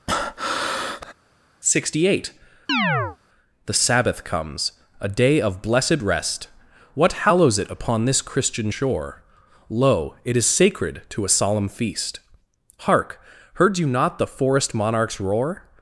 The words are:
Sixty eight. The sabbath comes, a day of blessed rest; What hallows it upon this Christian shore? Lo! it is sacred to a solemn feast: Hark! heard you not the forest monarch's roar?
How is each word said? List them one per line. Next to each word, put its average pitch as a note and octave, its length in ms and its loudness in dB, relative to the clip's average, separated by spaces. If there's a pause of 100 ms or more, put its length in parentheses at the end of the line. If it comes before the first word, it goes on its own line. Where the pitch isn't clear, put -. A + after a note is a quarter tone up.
(1600)
Sixty - 300 0
eight. E3+ 380 0 (1300)
The G2+ 100 -6
sabbath A#2+ 480 2
comes, D#2 520 -6 (260)
a A2+ 80 -4
day B2+ 320 4
of F#2+ 220 -2
blessed B2+ 400 2
rest; F2+ 480 -2 (460)
What E3 260 0
hallows E3 380 4
it - 100 -4
upon A2+ 360 -2
this C3 140 2
Christian - 520 -4
shore? F2+ 560 -4 (440)
Lo! A2 540 2
it B2 140 0
is A#2 100 2
sacred C3 640 2
to G#2 160 -4
a - 140 2
solemn G#2 280 2
feast: - 540 -6 (680)
Hark! - 340 0 (340)
heard F#3+ 220 2
you E3 100 0
not C3+ 320 0
the G#3 80 0
forest C3+ 460 0
monarch's A2 460 0
roar? A2+ 480 -2 (160)